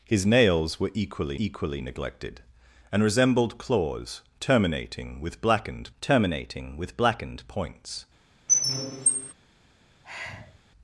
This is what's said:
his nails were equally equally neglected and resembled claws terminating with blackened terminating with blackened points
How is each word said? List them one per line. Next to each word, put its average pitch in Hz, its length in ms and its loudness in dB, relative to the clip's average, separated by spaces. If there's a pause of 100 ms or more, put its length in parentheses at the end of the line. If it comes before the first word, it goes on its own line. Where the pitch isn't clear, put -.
his 98 220 0
nails 98 540 4
were 95 140 0
equally 85 440 -4
equally 78 440 -4
neglected 64 600 -10 (500)
and 104 120 2
resembled 120 540 4
claws 73 640 -2 (180)
terminating 67 840 0
with 85 200 -6
blackened 113 600 0
terminating 71 760 0
with 87 180 -8
blackened 113 520 -2
points - 580 -8 (2750)